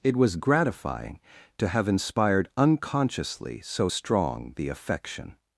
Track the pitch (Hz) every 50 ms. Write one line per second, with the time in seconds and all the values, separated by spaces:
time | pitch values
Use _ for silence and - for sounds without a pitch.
0 | - 135 123 123 131 110 87 82 - 135 143 160 170 127 - - - 71 64 57
1 | 58 55 - - _ - - - - _ _ - 110 92 87 117 101 104 98 95
2 | - - - 113 107 104 98 98 90 - _ - 139 151 156 147 - - - 143
3 | 139 123 - - 73 - - - - 62 60 55 - - - - 104 90 - -
4 | - - 113 101 87 69 60 58 60 62 64 - 76 69 69 - - - 90 -
5 | - - - - - 85 - _ _ _ _